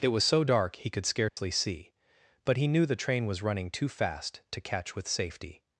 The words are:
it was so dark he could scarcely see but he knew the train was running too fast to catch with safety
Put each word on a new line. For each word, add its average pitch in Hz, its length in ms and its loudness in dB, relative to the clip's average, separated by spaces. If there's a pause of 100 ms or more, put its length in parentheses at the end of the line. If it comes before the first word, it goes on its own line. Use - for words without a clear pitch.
it 131 80 4
was 113 140 4
so 156 240 4
dark 117 320 2
he - 160 -6
could - 160 -4
scarcely 107 420 0
see 87 440 -4 (520)
but 127 120 2
he 143 100 2
knew 160 180 4
the 135 100 0
train 123 300 0
was 95 160 -2
running 101 300 -2
too - 180 -2
fast - 640 -4
to - 100 -8
catch - 340 -6
with 95 140 -8
safety - 560 -6 (160)